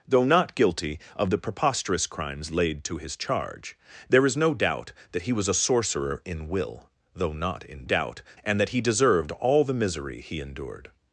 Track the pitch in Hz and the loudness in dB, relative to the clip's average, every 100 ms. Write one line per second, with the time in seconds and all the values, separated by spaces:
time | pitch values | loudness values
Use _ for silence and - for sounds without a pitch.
0 | - 127 127 170 170 - 107 82 76 76 | 4 4 6 4 4 2 2 2 -6 -8
1 | - - 98 95 - 101 - - - 87 | -10 -2 0 0 -4 0 0 0 -2 -2
2 | - - 76 71 78 82 85 76 - 80 | -2 -6 -8 -8 -4 0 0 -2 -8 -8
3 | 73 - - 117 - - - - _ - | -10 -10 -4 -4 -4 -12 -16 -18 _ -20
4 | - 131 139 123 160 131 92 67 - - | 4 6 6 2 0 2 0 0 -8 -18
5 | - - 123 113 98 92 - 123 107 76 | -8 -6 -2 0 0 0 2 2 2 -2
6 | 69 69 - 80 78 95 58 57 - _ | -2 -4 -6 -8 -2 -2 -2 -8 -20 _
7 | _ - 87 76 87 - - 69 90 113 | _ -4 -4 -2 -4 -6 -12 -14 -2 -2
8 | 65 - - - - 101 101 123 117 110 | -2 -8 -20 -10 -2 0 2 2 2 4
9 | 131 87 76 85 123 147 139 127 101 80 | 4 4 2 -2 4 4 4 0 0 -2
10 | 69 60 - 82 69 67 65 50 - _ | -8 -10 -8 -8 -8 -10 -10 -12 -18 _
11 | _ | _